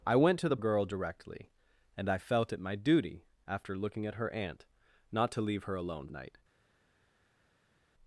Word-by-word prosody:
I 115 - +4
went 170 +7 +8
to 170 - +1
the 140 - +3
girl 105 -4 +2
directly 95 -4 -7 0.4
and 100 +1 -3
I 95 - +3
felt 115 +4 +1
it - - -4
my 95 +2 -4
duty, 150 +10 +3 0.2
after 100 0 -5
looking 105 +2 -4
at 105 -1 -5
her 110 0 -3
aunt, 100 -8 -6 0.5
not 115 +3 +2
to 110 - -1
leave 105 -2 -2
her 95 - -3
alone 85 -6 -6
night. - - -13
105 Hz, 170 wpm, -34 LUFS, 95-115 Hz, 0.5 s, went